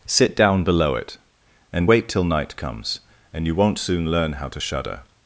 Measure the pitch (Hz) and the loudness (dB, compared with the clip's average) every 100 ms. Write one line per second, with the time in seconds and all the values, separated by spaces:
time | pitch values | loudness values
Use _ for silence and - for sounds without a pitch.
0 | - - 123 - 104 95 85 85 76 62 | -2 2 2 4 4 4 4 2 2 0
1 | - - _ _ _ _ _ 82 87 117 | -6 -18 _ _ _ _ _ 0 4 4
2 | 113 98 87 78 69 - 71 55 55 - | 4 -2 0 0 -2 -8 -10 -8 -8 -10
3 | _ _ _ 80 82 82 104 - - 87 | _ _ _ -4 -2 2 2 0 -4 -2
4 | 80 85 80 71 67 73 - 71 58 50 | 0 0 -2 -4 -10 -8 -6 -6 -6 -12
5 | - _ | -16 _